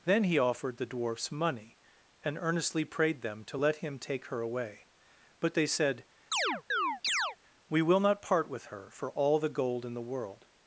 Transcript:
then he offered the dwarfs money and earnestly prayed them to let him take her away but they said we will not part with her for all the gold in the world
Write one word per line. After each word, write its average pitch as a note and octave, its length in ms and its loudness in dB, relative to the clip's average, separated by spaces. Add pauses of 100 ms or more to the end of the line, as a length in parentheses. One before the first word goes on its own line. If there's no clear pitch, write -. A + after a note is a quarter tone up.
then G#3 180 4
he F3 160 4
offered B2 380 0
the B2+ 80 -2
dwarfs A#2 460 -4
money D3 460 -4 (460)
and D3+ 140 -2
earnestly E3 480 0
prayed D#3 360 0
them G#2+ 240 -6
to - 120 -8
let D3 220 2
him C#3+ 220 -8
take C3+ 280 -6
her A#2+ 140 -4
away A#2 460 -4 (540)
but E3 140 0
they D#3 120 4
said C#3 380 0 (1600)
we D#3+ 140 2
will F3+ 180 6
not G3+ 220 2
part D#3+ 260 2
with B2 180 -8
her G2 220 -12
for B2+ 220 -6
all D3 280 4
the D3 120 0
gold B2 340 -2
in A#2+ 80 -6
the A#2+ 80 -6
world A#2 460 -8 (200)